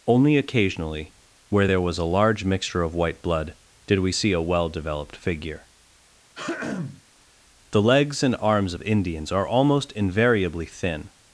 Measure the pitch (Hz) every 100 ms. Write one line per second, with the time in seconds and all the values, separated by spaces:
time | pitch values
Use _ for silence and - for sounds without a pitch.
0 | - 123 143 147 - 123 98 87 80 78
1 | 78 _ _ _ _ 101 98 92 90 85
2 | 85 92 110 107 95 95 - 90 82 85
3 | 85 80 87 82 76 - _ _ - 98
4 | 92 - 107 87 82 87 85 85 78 76
5 | 73 - - 82 78 73 - _ _ _
6 | _ _ _ - - 330 311 196 139 -
7 | _ _ _ _ _ _ _ 107 107 135
8 | 147 143 139 117 107 104 95 85 101 107
9 | 90 78 78 95 95 117 143 143 135 107
10 | 98 95 120 110 90 82 80 - 92 78
11 | 82 _ _